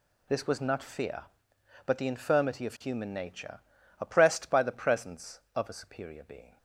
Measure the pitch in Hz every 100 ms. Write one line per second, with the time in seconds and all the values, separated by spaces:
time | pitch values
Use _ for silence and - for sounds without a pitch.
0 | _ _ _ 139 - 135 131 135 - -
1 | 110 - - _ _ _ _ - - 127
2 | 131 123 - 151 139 120 120 - 131 120
3 | 104 98 90 - - - _ _ _ _
4 | - - 160 - - 135 123 - - 117
5 | 95 85 - - _ - - - - -
6 | 87 76 - 69 60 _